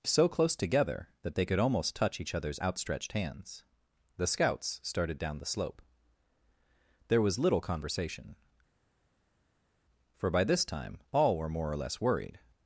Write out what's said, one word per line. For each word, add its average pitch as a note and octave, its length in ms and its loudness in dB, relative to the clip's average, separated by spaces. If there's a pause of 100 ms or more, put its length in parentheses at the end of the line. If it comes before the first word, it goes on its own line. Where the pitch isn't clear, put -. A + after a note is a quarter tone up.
So - 240 6
close E3 280 2
together F2+ 540 0 (120)
that - 140 -4
they F#2 100 4
could F#2 140 2
almost A2 360 2
touch - 240 0
each - 140 -6
other's D2+ 280 -4
outstretched - 500 -4
hands, - 540 -8 (500)
the F2+ 120 0
scouts - 560 0
started E2 340 -2
down D2+ 220 -4
the - 60 -12
slope. - 360 -6 (1300)
There A2+ 120 6
was G2+ 180 2
little C3 220 4
conversation, - 760 -4 (1800)
for F#2+ 140 -2
by F2 140 4
this E3 200 2
time B1 360 -8 (120)
all C3+ 240 4
were D#2+ 140 -2
more D#2+ 200 0
or D2+ 60 0
less C2+ 240 -4
worried. F#2 400 -2 (260)